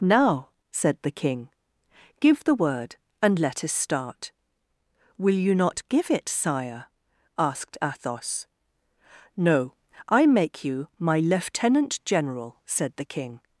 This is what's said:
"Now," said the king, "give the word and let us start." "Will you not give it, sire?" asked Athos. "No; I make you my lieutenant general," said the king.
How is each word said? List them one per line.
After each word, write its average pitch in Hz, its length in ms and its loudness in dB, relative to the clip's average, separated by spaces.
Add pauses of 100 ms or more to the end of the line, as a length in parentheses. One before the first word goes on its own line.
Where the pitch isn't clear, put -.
"Now," 190 460 2 (220)
said - 320 0
the - 80 -2
king, 127 380 -6 (680)
"give 294 240 4
the 302 120 2
word 139 400 -2 (260)
and 202 160 4
let 151 260 -2
us 156 80 -4
start." - 600 -6 (880)
"Will 196 160 2
you 190 180 2
not 180 360 0
give 311 200 2
it, - 180 0
sire?" 127 600 -4 (500)
asked - 460 -2
Athos. - 640 -6 (880)
"No; 156 380 2 (340)
I 262 160 4
make 220 380 2
you 135 240 -4 (100)
my 160 220 0
lieutenant 233 840 0
general," 127 640 -4
said - 300 -4
the - 100 -8
king. 123 360 -10 (180)